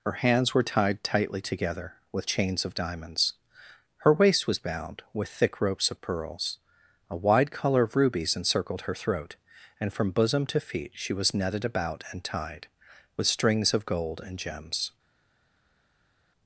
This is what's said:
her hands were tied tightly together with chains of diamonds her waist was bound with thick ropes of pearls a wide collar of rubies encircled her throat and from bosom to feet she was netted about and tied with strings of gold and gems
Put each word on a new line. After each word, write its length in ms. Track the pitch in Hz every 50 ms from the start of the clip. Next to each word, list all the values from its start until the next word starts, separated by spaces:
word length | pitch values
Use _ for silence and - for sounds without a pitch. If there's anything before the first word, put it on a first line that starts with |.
| _
her 80 | 104 -
hands 420 | - - 123 120 123 127 - -
were 80 | 131 120
tied 400 | - - 113 101 98 101 - -
tightly 380 | - - 104 104 - - 95
together 520 | - - - - 95 85 82 87 87 92 - _ _ _
with 160 | - 98 -
chains 400 | - - - 101 92 92 - -
of 80 | 92
diamonds 600 | - - 87 85 87 82 80 82 82 - - - - _ _ _ _ - - - - _ _ _ _ _
her 100 | - 147
waist 340 | 151 156 196 202 180 - -
was 100 | - 98
bound 460 | - _ 90 82 82 78 80 82 - - _
with 160 | - 107 101 -
thick 320 | - - 123 104 - -
ropes 300 | 107 98 95 - - -
of 100 | - _
pearls 580 | - - 92 82 78 78 80 90 - - - _ _ _ _ _ _ _ _ _ _ _
a 60 | 95
wide 340 | 85 95 104 104 120 143 143
collar 320 | - - - 139 135 127
of 140 | 117 113 -
rubies 400 | 135 139 131 - 87 80 - -
encircled 460 | 95 92 - - 101 90 - 90 92
her 120 | - - 90
throat 400 | - - 113 98 78 76 - - _ _ _ - - - - _ _
and 120 | 107 101
from 200 | - - 110 98
bosom 340 | 90 113 113 113 143 143 143
to 140 | - - 151
feet 320 | - - - 87 73 - _
she 180 | - - -
was 220 | 104 95 98 - -
netted 300 | 104 92 92 101 104 110
about 400 | 120 117 95 85 82 78 - - -
and 100 | - 90
tied 460 | - - - 87 78 78 78 76 - - _ _ _ - - - _ _ _
with 100 | - 107
strings 460 | - - - - 113 107 110 104 -
of 120 | - 110 101
gold 360 | - 101 85 82 80 78 -
and 180 | - - 90 90
gems 540 | - 85 85 78 76 80 78 - - - _ _ _ _ _ _ _ _ _ _ _ _ _ _ _ _ _ _ _ _ _ _ _ _ _ _ _ _ _ _ _